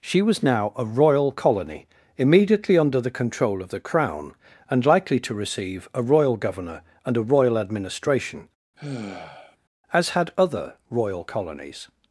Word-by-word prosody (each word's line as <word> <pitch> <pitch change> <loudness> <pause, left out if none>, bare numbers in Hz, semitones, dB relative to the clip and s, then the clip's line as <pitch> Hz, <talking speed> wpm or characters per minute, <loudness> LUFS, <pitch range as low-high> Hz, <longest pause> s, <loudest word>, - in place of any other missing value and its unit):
She 185 +2 +1
was 220 -2 +1
now 110 -6 +1
a 130 - -4
royal 140 +4 +3
colony, 75 - -2 0.3
immediately 200 +8 +5
under 145 -5 +3
the 125 0 -4
control 110 -5 -2
of 90 - -13
the - - -9
Crown - - -2 0.4
and 130 0 +1
likely 155 -5 +4
to 120 - -6
receive 100 -3 -7
a 125 - -2
royal 135 -2 +3
governor 90 -4 -7 0.2
and 125 -2 -2
a - - +1
royal 125 -1 +3
administration, 100 -2 -4 1.5
as 170 0 +3
had 175 -2 -1
other 185 -1 -1
royal 100 -7 -3
colonies. - - -10
125 Hz, 145 wpm, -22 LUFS, 105-150 Hz, 1.5 s, immediately